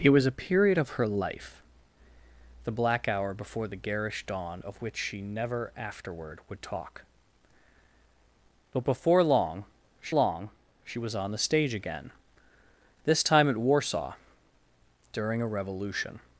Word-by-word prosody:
It 140 - +10
was 140 -1 +8
a 130 - +4
period 190 +6 +4
of 145 -4 0
her 125 -4 0
life 100 -3 -4 1.0
the - - -2
black 120 +1 +1
hour 100 -3 -1
before 105 +2 -6
the 100 - -10
garish 105 +2 -4
dawn 90 -3 -7
of 100 +1 -13
which 110 -2 -7
she 100 - -3
never 115 +4 -5
afterward 85 -7 -10
would - - -13
talk. - - -9 1.7
But 130 -2 -2
before 170 +7 +5
long 105 - +2 0.3
she - - -5
long 100 +6 +2 0.3
she - - -9
was 115 -2 -4
on 100 +1 -3
the 105 - -5
stage 150 +1 +3
again; 100 - -7 1.0
this 160 +1 +5
time 150 -2 +7
at 130 -5 +1
Warsaw, 140 +5 +2 1.0
during 115 +2 -1
a - - -1
revolution. 100 -2 -4
110 Hz, 145 wpm, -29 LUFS, 100-130 Hz, 1.7 s, It